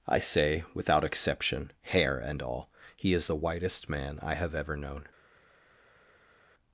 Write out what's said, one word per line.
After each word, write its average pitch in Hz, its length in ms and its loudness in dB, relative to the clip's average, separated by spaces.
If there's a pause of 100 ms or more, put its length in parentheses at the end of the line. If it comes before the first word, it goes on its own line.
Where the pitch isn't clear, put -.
I - 100 2
say, 78 460 4 (100)
without 76 300 2
exception, - 760 0
hair 69 360 2
and 67 240 -6
all, 64 280 -8 (260)
he 95 180 2
is 85 140 2
the - 100 0
whitest 85 540 -4
man 71 320 -4
I 76 140 -2
have 82 180 -4
ever 76 240 -4
known. 71 280 -8 (1700)